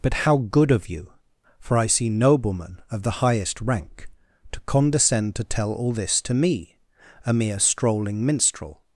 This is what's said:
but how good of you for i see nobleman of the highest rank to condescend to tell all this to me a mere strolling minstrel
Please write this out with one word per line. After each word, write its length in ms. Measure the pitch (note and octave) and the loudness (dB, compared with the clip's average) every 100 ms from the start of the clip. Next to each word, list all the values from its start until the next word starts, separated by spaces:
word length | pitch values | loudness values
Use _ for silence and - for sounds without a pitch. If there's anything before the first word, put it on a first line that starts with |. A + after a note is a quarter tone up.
but 240 | C3 - | 0 0
how 120 | D#3 D3 | 2 2
good 340 | A2 D3 D3+ | 4 4 4
of 180 | A#2 - | 2 0
you 240 | - - - _ _ _ _ | -12 -12 -20 _ _ _ _
for 180 | - A#2 | 0 2
i 80 | |
see 240 | A2+ - A#2 | 2 0 0
nobleman 720 | G#2+ B2+ D3 A2+ F#2 E2+ F2+ - | 2 4 4 2 -4 -8 -16 -10
of 140 | G#2+ | -6
the 180 | G#2+ - | -4 0
highest 400 | B2 A#2 F#2 - | 0 0 -2 -4
rank 480 | A2 A2+ - - - - _ _ - | -2 -4 -6 -16 -18 -18 _ _ -14
to 80 | - | -12
condescend 720 | - C#3 D3 D3 - A2+ G#2+ | 0 2 2 2 2 0 -2
to 80 | G2+ | -4
tell 280 | A2 - G#2+ | -4 -2 -2
all 180 | A2 A#2+ | -2 -2
this 320 | A2+ F#2 - | -2 -2 -4
to 100 | - | 0
me 460 | B2 E3+ B2 - _ _ _ - - | 0 0 -2 -8 _ _ _ -20 -10
a 100 | - | -2
mere 260 | A#2 A2 G2+ | 0 0 0
strolling 680 | - - A#2+ G#2+ G#2 G#2 | -2 0 0 0 -2 -2
minstrel 580 | B2+ C#3+ - - D2+ D2 _ | -2 0 0 -2 -14 -16 _